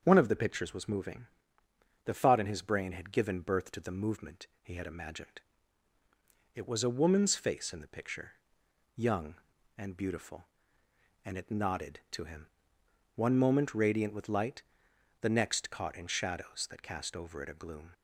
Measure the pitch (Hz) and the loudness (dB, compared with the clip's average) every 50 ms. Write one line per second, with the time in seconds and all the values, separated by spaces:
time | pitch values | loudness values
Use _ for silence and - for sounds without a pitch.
0 | _ 170 190 190 135 104 107 - 113 104 - - - - - 95 - - 104 98 | _ 10 10 10 10 6 2 0 0 -2 -2 -4 -6 -6 -6 -8 -6 -4 -4 -4
1 | 87 - - - 120 - _ _ _ _ _ _ _ _ _ _ _ _ _ _ | -4 -6 -12 -12 -16 -20 _ _ _ _ _ _ _ _ _ _ _ _ _ _
2 | _ - 107 - - 135 123 110 101 104 104 92 - - 107 98 95 92 87 87 | _ -6 -2 4 8 8 8 8 6 0 -2 -6 0 0 0 0 0 -2 -6 -10
3 | 87 95 - 123 107 104 95 90 85 - 95 92 - - - - 80 90 92 95 | -12 -2 0 0 2 2 -2 -4 0 0 0 0 0 -4 -14 -10 -8 -8 -4 -2
4 | 104 110 107 - - 76 85 _ - _ _ _ _ - 90 87 85 82 80 85 | -2 -2 -2 -4 -8 -16 -16 _ -20 _ _ _ _ -12 -10 -10 -10 -10 -10 -10
5 | 82 78 80 78 76 - _ - _ _ _ _ _ _ _ _ _ _ _ _ | -12 -10 -12 -12 -14 -16 _ -20 _ _ _ _ _ _ _ _ _ _ _ _
6 | _ _ _ _ _ _ _ _ _ _ _ 123 104 120 120 110 123 123 120 131 | _ _ _ _ _ _ _ _ _ _ _ -12 -6 -4 -2 0 0 0 2 4
7 | 151 175 190 196 202 196 - - - 110 78 - - - - 82 73 - - 80 | 4 6 6 6 4 2 0 0 0 -4 -4 -2 -8 -10 -10 -10 -14 -14 -14 -14
8 | - - - - 82 - - _ _ _ _ _ _ _ _ _ _ _ _ - | -12 -10 -12 -12 -12 -14 -18 _ _ _ _ _ _ _ _ _ _ _ _ 0
9 | 113 120 107 90 78 76 82 - _ _ _ _ _ _ _ - 101 98 92 90 | 2 2 2 2 -2 -8 -14 -18 _ _ _ _ _ _ _ -10 -10 -10 -6 -2
10 | 98 95 85 80 - - - 78 90 _ _ _ _ _ _ _ _ _ _ _ | -2 -2 -2 -4 -8 -12 -16 -16 -16 _ _ _ _ _ _ _ _ _ _ _
11 | _ _ _ _ _ 98 95 95 90 - 110 104 104 95 92 87 78 71 76 - | _ _ _ _ _ -8 -8 -8 -6 -4 -2 0 0 0 0 -2 -4 -10 -14 -18
12 | _ _ - - 85 80 80 76 - _ _ _ _ _ _ _ _ _ _ _ | _ _ -10 -10 -10 -10 -12 -16 -18 _ _ _ _ _ _ _ _ _ _ _
13 | _ _ _ - 110 120 127 127 131 131 135 143 147 - - 110 110 107 107 110 | _ _ _ 0 2 4 6 6 6 6 6 4 2 0 0 2 4 4 4 2
14 | 107 104 104 104 - - 104 101 107 127 - - _ _ _ _ _ _ _ _ | 0 -2 -4 -8 -4 -2 0 0 0 -2 -6 -12 _ _ _ _ _ _ _ _
15 | _ _ _ _ - 110 110 117 110 - - - - - - - 92 80 71 92 | _ _ _ _ 0 2 4 2 2 2 -2 -6 -6 -8 -8 -6 -6 -6 -6 -8
16 | 87 87 - - - 92 90 85 - - - - - - - - - - 90 76 | -8 -4 -4 -2 -2 -2 -4 -6 -10 -14 -10 -10 -10 -10 -10 -16 -12 -10 -10 -8
17 | - - - 90 85 80 82 71 69 78 76 80 87 82 80 76 80 85 90 _ | -8 -8 -8 -8 -10 -10 -10 -10 -10 -10 -10 -12 -10 -10 -10 -12 -14 -18 -20 _